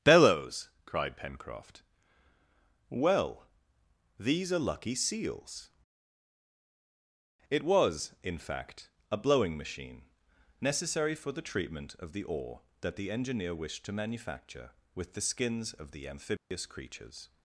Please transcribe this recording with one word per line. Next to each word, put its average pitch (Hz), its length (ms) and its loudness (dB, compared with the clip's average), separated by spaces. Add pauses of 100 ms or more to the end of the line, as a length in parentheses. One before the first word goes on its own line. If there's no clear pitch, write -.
"Bellows!" 107 640 8 (160)
cried 71 340 -2
Pencroft. - 640 -12 (1080)
"Well! 127 580 2 (680)
these 170 340 2
are 175 60 2
lucky 113 360 0
seals!" - 760 -4 (1800)
It 147 140 2
was, 139 600 2
in 87 140 -4
fact, - 540 -10 (200)
a 107 60 2
blowing 107 400 2
machine, 64 480 -12 (560)
necessary 156 540 0
for 143 180 -6
the 160 100 -8
treatment 78 520 -4
of 80 180 -12
the 98 120 -6
ore 62 360 -6 (220)
that 87 140 -4
the 98 140 -4
engineer 113 440 -2
wished 78 320 -8
to 101 60 -6
manufacture 101 800 -8 (220)
with 90 200 -6
the 101 80 -6
skins 117 500 -2
of 73 200 -14
the 69 140 -10
amphibious 85 600 -8
creatures. - 640 -14 (240)